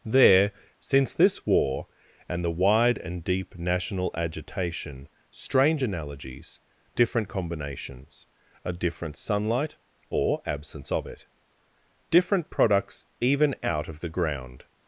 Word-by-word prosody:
There, 105 -5 +6 0.3
since 135 -2 +2
this - - +4
war, 65 0 +1 0.4
and 85 0 -3
the 85 - 0
wide 110 +7 +4
and 90 -1 -7
deep 95 0 -2
national 90 +2 -1
agitation, 80 -3 -5 0.2
strange 140 +2 +3
analogies, 75 - -5 0.4
different 120 -3 +2
combinations, 75 -7 -7 0.4
a 90 - -3
different 85 -3 -4
sunlight, 115 +8 0 0.3
or - - 0
absence 75 0 -5
of - - 0
it; - - -13 0.8
different 180 0 +3
products 100 -3 +1
even 140 +2 +3
out 75 -3 -1
of 80 -1 -10
the 85 - -5
ground. 70 -7 -4
90 Hz, 115 wpm, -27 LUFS, 80-115 Hz, 0.8 s, There